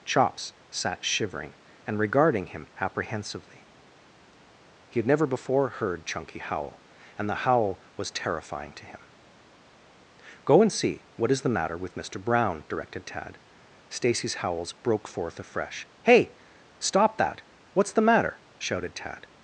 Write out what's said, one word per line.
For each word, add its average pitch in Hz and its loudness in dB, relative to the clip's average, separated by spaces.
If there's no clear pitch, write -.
Chops - 0
sat - -6
shivering 85 -4
and 107 -4
regarding 107 2
him 80 -12
apprehensively. - -8
He - -2
had 104 0
never 151 4
before 131 0
heard 87 -6
Chunky 82 -10
howl, 76 -8
and 104 -4
the - -4
howl 113 2
was 98 -8
terrifying 76 -6
to - -18
him. - -20
"Go 156 8
and 220 6
see - -4
what 113 0
is 135 0
the 123 0
matter 82 -2
with 90 -10
Mister 90 -10
Brown," 98 0
directed - -8
Tad. - -12
Stacy's - 0
howls 85 -4
broke - -2
forth 85 -6
afresh. - -8
"Hey! 233 6
Stop - 2
that. - -2
What's 196 2
the 220 4
matter?" 214 4
shouted 90 -6
Tad. - -12